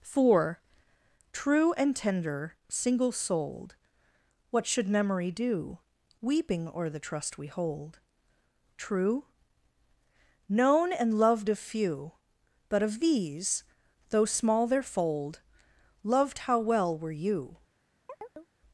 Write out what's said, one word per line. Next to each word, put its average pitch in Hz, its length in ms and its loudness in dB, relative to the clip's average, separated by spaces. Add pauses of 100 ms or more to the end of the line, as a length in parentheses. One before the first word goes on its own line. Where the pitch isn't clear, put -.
Four, 185 580 4 (720)
True 311 420 2
and 269 220 0
tender, 160 600 -4 (120)
single 247 440 0
souled, 147 640 -4 (760)
What 233 160 0
should 220 220 0
memory 196 420 0
do 196 480 -4 (440)
Weeping 226 460 -2
o'er 165 220 -6
the 151 100 -8
trust - 380 -8
we 147 80 -10
hold 151 540 -6 (760)
True? 208 480 -2 (1200)
Known 277 420 4
and 226 280 0
loved 220 300 4
of 208 100 0
few, 165 540 -4 (540)
But 202 140 2
of 214 180 -2
these, 190 640 0 (460)
though 214 160 4
small 220 400 2
their 262 180 0
fold, 156 580 -4 (640)
Loved 262 360 2
how 247 180 2
well 208 400 0
were 160 160 -8
you! 165 440 -4 (1160)